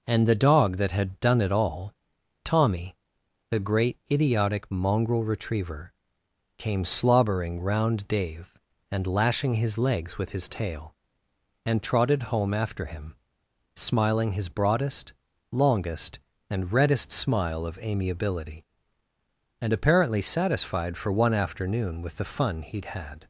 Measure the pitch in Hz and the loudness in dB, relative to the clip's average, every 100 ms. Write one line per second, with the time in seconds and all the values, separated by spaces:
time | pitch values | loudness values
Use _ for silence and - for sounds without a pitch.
0 | - 117 113 110 135 151 104 92 98 90 | 2 2 4 6 6 6 4 0 0 0
1 | 95 95 120 123 95 101 101 82 98 _ | -2 0 2 2 2 2 0 -2 -10 _
2 | _ _ _ _ - 165 131 90 87 _ | _ _ _ _ 0 4 4 2 -6 _
3 | _ _ _ _ _ 113 98 107 120 - | _ _ _ _ _ -4 0 2 2 -2
4 | _ 143 151 113 101 101 - 95 95 107 | _ 0 2 2 2 0 -4 0 2 2
5 | 113 117 110 107 - 110 85 76 87 _ | 2 0 0 -4 -2 -4 -4 -8 -12 _
6 | _ _ _ _ _ _ 113 98 87 - | _ _ _ _ _ _ -4 -2 0 2
7 | 123 123 110 92 85 85 90 107 110 113 | 4 4 4 0 -2 -4 -2 0 0 -2
8 | 101 107 87 80 85 _ _ _ _ 98 | -2 -4 -4 -8 -16 _ _ _ _ -4
9 | 92 95 117 - 139 110 113 104 131 104 | -2 0 0 0 -2 0 0 0 -2 -2
10 | 82 - 95 95 - - 104 78 78 _ | -4 -8 -6 -6 -8 -6 -6 -6 -12 _
11 | _ _ _ _ _ _ 113 110 - 123 | _ _ _ _ _ _ -2 0 2 2
12 | 120 143 113 113 101 104 113 - 87 80 | 4 2 0 0 0 0 -4 -6 -8 -8
13 | 76 - _ _ _ _ _ - - 120 | -12 -16 _ _ _ _ _ -6 0 2
14 | 107 110 113 95 95 - 101 117 139 - | 2 2 0 -2 -4 0 2 2 -2 -4
15 | - _ _ _ _ 120 139 110 85 80 | -8 _ _ _ _ 2 4 2 0 -4
16 | - - _ _ _ 98 90 117 143 135 | -8 -10 _ _ _ -4 0 2 4 2
17 | - - - 110 85 80 82 85 110 101 | 2 0 2 2 0 -2 -6 -6 -4 -2
18 | 92 87 104 87 80 80 _ _ _ _ | -2 0 -2 -2 -6 -14 _ _ _ _
19 | _ _ _ _ _ _ 117 107 147 180 | _ _ _ _ _ _ -2 2 4 4
20 | 147 107 - - 190 120 - 92 85 87 | 4 0 0 0 0 -2 -2 -4 -4 -4
21 | 107 98 117 107 92 - 92 113 101 82 | -2 2 2 2 -2 -4 -4 -2 -2 -4
22 | 85 - 104 - 127 92 - 104 - 95 | -8 -8 -8 -2 -2 -2 -8 -10 -8 -10
23 | 76 76 | -12 -14